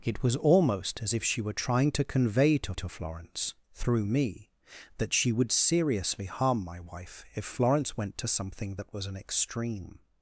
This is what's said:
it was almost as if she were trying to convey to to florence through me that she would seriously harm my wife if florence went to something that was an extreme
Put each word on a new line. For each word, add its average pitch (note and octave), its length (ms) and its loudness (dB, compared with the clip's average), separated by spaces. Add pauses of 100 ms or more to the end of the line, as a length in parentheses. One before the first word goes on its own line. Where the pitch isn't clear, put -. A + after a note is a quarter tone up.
it - 200 -2
was B2 120 4
almost D3 680 4
as G#2+ 100 0
if A2+ 100 0
she - 180 -2
were G#2 120 -4
trying B2+ 380 0
to - 120 0
convey C3+ 560 4
to - 140 -6
to - 140 -6
florence - 680 -4 (180)
through A#2 320 0
me A2 480 -2 (460)
that - 160 -2
she A#2+ 200 2
would A#2 180 2
seriously C#3 760 2
harm B2 380 0
my F2 160 -10
wife F2 460 -14 (100)
if G#2+ 100 -4
florence C3 520 2
went G#2 220 -6
to - 80 -4
something G2 480 -2
that G2 180 -10
was G2+ 140 -6
an G2 100 -8
extreme G2+ 880 -4 (180)